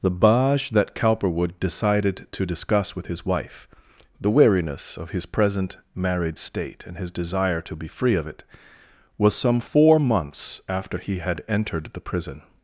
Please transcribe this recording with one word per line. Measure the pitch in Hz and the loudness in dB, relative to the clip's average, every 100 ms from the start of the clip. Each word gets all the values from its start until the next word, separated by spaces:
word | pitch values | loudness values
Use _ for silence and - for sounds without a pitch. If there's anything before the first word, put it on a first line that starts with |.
The | 95 | -2
baj | 90 110 120 135 139 - | 4 4 4 2 0 2
that | 107 - | 0 0
Cowperwood | - 113 110 95 82 87 90 | 0 0 2 0 0 -2 -2
decided | 92 - 110 104 98 92 - | -4 0 0 2 0 -4 -12
to | - | -6
discuss | 90 85 - 104 98 | -4 -4 0 0 0
with | 95 | -8
his | - 85 | -8 -6
wife | 92 87 58 - - - _ _ - _ | -2 -2 -4 -16 -20 -20 _ _ -20 _
the | 104 | 2
weariness | 120 127 95 80 69 - - | 6 6 4 0 -6 -8 -8
of | 85 | -6
his | 92 - | -6 -4
present | - 104 98 92 - _ | 0 0 0 -4 -8 _
married | - 92 90 85 80 | -4 -2 0 -2 -2
state | - 98 78 - - | -4 -4 -8 -10 -14
and | 85 | -8
his | 90 | -6
desire | - 85 95 95 82 | -4 -4 0 0 -2
to | - 80 | -6 -10
be | 80 | -10
free | - 127 | -2 2
of | 92 78 | 2 -2
it | - _ - - - _ _ _ - | -12 _ -20 -20 -20 _ _ _ 2
was | 107 - | 2 4
some | 127 120 | 2 0
four | - 151 156 156 | 2 4 6 6
months | 139 104 73 - - - - | 4 2 0 -8 -10 -12 -6
after | 95 - 85 | -6 -4 -8
he | - 92 | -4 -4
had | 87 87 - | -2 -4 -2
entered | 107 107 82 78 | -2 -2 -4 -6
the | - | -12
prison. | - 90 80 73 - _ | -4 -4 -4 -12 -18 _